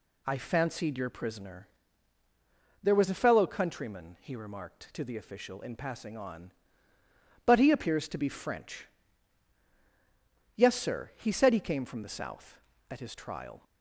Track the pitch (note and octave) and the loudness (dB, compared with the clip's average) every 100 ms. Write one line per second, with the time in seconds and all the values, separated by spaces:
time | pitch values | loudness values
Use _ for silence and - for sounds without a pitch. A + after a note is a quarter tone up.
0 | _ _ - C3+ - E3+ E3 - D#3+ B2+ | _ _ -6 -6 0 2 2 0 -4 -2
1 | B2 - A#2 A2 G2 F2+ - _ _ _ | -6 -4 -6 -6 -12 -14 -18 _ _ _
2 | _ _ _ _ _ _ _ _ G3 G3+ | _ _ _ _ _ _ _ _ 4 4
3 | F#3+ F#3+ B3 A3+ F#3 - F3 - B2 G2 | 4 4 6 6 6 0 -2 -2 -8 -8
4 | E2 F2+ - B2 G#2 G2+ F2+ _ - - | -14 -18 -12 -10 -8 -10 -10 _ -14 -8
5 | B2+ A2+ - G2 - G2 B2 A2+ C#3 A#2+ | -6 -6 -8 -12 -10 -10 -10 -8 -8 -8
6 | G#2+ A2 G2 E2 F2+ _ _ _ _ _ | -10 -10 -10 -10 -16 _ _ _ _ _
7 | _ _ _ _ - A#3 C#4 D4+ F3 D#3 | _ _ _ _ 4 8 8 6 2 -2
8 | - D3+ C#3+ - - A2 - - - _ | -2 -4 -4 -4 -8 -8 -10 -16 -16 _
9 | _ _ _ _ _ _ _ _ _ _ | _ _ _ _ _ _ _ _ _ _
10 | _ _ _ _ _ - A#3+ - - E2+ | _ _ _ _ _ 4 4 6 -4 -4
11 | - - A3 F#3+ C4 A3+ - C#3+ B2 A#2+ | -8 -6 -4 4 4 4 0 -4 -4 -8
12 | G2+ - B2 - - - _ _ _ B2+ | -8 -8 -10 -10 -18 -20 _ _ _ -12
13 | A#2 - - D#2+ B1 G#1+ _ _ | -12 -12 -10 -10 -10 -16 _ _